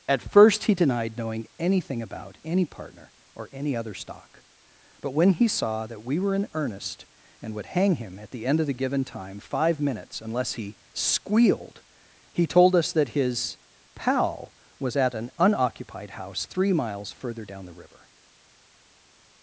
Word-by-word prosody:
At 140 -3 +2
first 210 +1 +8
he 215 - +5
denied 120 - 0
knowing 115 -1 -5
anything 170 -8 0
about 100 -3 -11
any 180 +3 +1
partner, - - -16 0.2
or - - -12
any 140 0 -3
other 115 -2 -6
stock; - - -13 0.6
but 140 - -5
when 170 +7 +5
he 235 +6 +3
saw 110 - -1
that 110 -2 -13
we 135 +7 -2
were 195 +1 0
in 200 +1 -1
earnest, 140 -11 -5 0.4
and 110 - -8
would 105 -1 -8
hang 185 -1 +2
him 100 -5 -11
at 105 -1 -16
the 120 -1 -8
end 150 +4 +3
of 160 - 0
the 140 - 0
given 130 +1 -2
time 95 -4 -11
five 160 +8 0
minutes 140 -8 -4
unless 115 +3 -3
he 105 -2 -9 0.2
"squealed," 225 +3 +2 0.5
he 175 - +2
told 180 +2 +6
us 170 - +3
that 150 -6 +2
his 125 -2 -1 0.4
"pal" - - -1 0.3
was 130 0 -3
at 130 -2 +2
an 115 +3 -7
unoccupied 170 - 0
house - - -6
three 190 +1 0
miles 105 - -3
further 115 -4 -9
down 95 0 -13
the 90 - -14
river. 85 +1 -21
130 Hz, 170 wpm, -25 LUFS, 110-170 Hz, 0.6 s, first